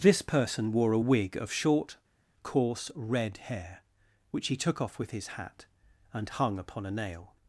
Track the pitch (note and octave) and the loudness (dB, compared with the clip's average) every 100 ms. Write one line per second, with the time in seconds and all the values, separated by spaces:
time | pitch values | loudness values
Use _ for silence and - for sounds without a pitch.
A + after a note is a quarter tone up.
0 | F#3 F#3+ - D3 A#2 - A2 A2+ A#2 A2 | 8 6 2 2 2 0 0 4 4 4
1 | A#2 B2+ F#2+ - G#2 - D#3 D3+ - - | 6 4 4 -4 -6 0 4 2 2 -14
2 | _ _ _ _ - C#3 A#2+ A#2+ - - | _ _ _ _ -2 2 2 -2 -8 -10
3 | A2+ B2 A2 G2+ - A2+ E2+ F#2 _ _ | -2 0 -2 -6 -8 -8 -8 -16 _ _
4 | _ _ _ - - C3+ E3+ - A#2+ - | _ _ _ -6 -2 -2 -2 0 -4 -4
5 | A2+ G#2+ - - F2 - - _ _ _ | -8 -8 -8 -10 -12 -14 -20 _ _ _
6 | _ A2+ G#2 - B2 G2 F2+ A2+ G2 G#2 | _ -8 -6 0 0 0 -6 -8 -6 -6
7 | G#2 E2+ F2+ _ | -6 -10 -16 _